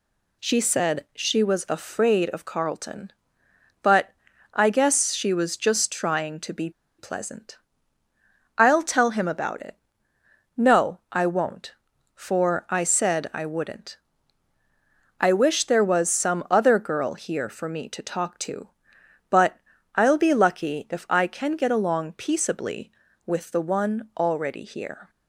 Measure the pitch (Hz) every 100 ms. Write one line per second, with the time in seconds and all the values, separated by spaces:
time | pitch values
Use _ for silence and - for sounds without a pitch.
0 | _ _ _ _ - 233 226 - 170 151
1 | _ - - 220 208 190 - - - -
2 | 233 208 170 160 - 165 160 - - -
3 | 196 _ _ _ _ _ _ _ 196 196
4 | - _ _ _ _ - 214 233 277 -
5 | - - 208 180 170 - 220 220 - -
6 | 175 156 156 156 - 165 165 - _ _
7 | - 90 - - - - _ _ _ _
8 | _ _ _ _ _ - 233 311 330 269
9 | 240 220 180 151 147 - - _ _ _
10 | _ _ _ _ _ - 240 214 151 180
11 | _ 180 175 180 165 - - _ _ _
12 | _ _ - 185 180 175 - 185 170 -
13 | 202 165 147 - 156 160 156 - - -
14 | _ _ _ _ _ _ _ _ _ _
15 | _ _ 185 190 285 311 - 226 196 175
16 | 170 - 180 175 - 202 240 214 214 151
17 | 135 165 - 160 117 - 160 160 - -
18 | - 185 175 _ - - - _ _ _
19 | _ _ _ 185 180 - _ _ _ -
20 | 240 302 320 262 185 - 160 147 - 170
21 | - 180 180 - 285 311 247 240 185 165
22 | 160 - - 202 - - 110 - - _
23 | _ _ - 170 - 170 165 196 208 220
24 | 220 - 170 156 147 - - - - -
25 | - _